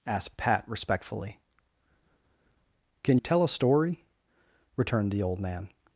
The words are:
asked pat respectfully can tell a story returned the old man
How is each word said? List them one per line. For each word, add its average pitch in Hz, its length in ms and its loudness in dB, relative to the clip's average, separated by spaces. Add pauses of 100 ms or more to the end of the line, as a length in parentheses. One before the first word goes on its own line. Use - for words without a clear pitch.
asked 104 320 -4
pat 104 300 0
respectfully 104 720 -6 (1600)
can 131 140 6
tell 175 280 4
a 160 60 2
story 151 560 2 (720)
returned 107 360 0
the 101 100 0
old 92 180 -2
man 90 300 -6 (260)